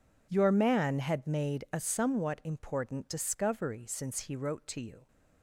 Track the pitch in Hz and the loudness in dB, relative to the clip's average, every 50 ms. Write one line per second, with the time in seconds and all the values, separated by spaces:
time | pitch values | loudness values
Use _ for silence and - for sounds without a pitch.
0 | _ _ _ _ _ _ 175 196 196 196 196 202 214 233 254 220 156 139 139 139 | _ _ _ _ _ _ 4 6 6 6 6 6 6 6 4 4 4 2 2 0
1 | 131 147 165 139 - 151 151 151 147 143 143 139 - _ - 165 - - - - | 0 0 -2 -2 0 -2 0 0 0 0 -2 -4 -4 _ -6 -4 -4 -2 0 0
2 | 226 262 269 226 165 151 151 - _ 156 156 - - - 147 135 127 - 135 135 | 2 2 2 0 0 -2 -2 -4 _ -8 -6 -6 -6 -4 -2 -2 -2 -2 -6 -8
3 | - _ - 156 - - - - 202 214 226 - 180 139 110 117 120 - - - | -6 _ -6 -4 -4 -4 -2 0 0 0 0 0 -4 -4 -4 -6 -10 -10 -8 -6
4 | 139 131 - - - - 139 127 135 147 156 151 _ - - 143 120 110 - 120 | -6 -6 -6 -6 -6 -6 -6 -4 -4 -4 -4 -6 _ -10 -8 -8 -8 -8 -12 -16
5 | 127 _ _ _ _ _ _ _ | -20 _ _ _ _ _ _ _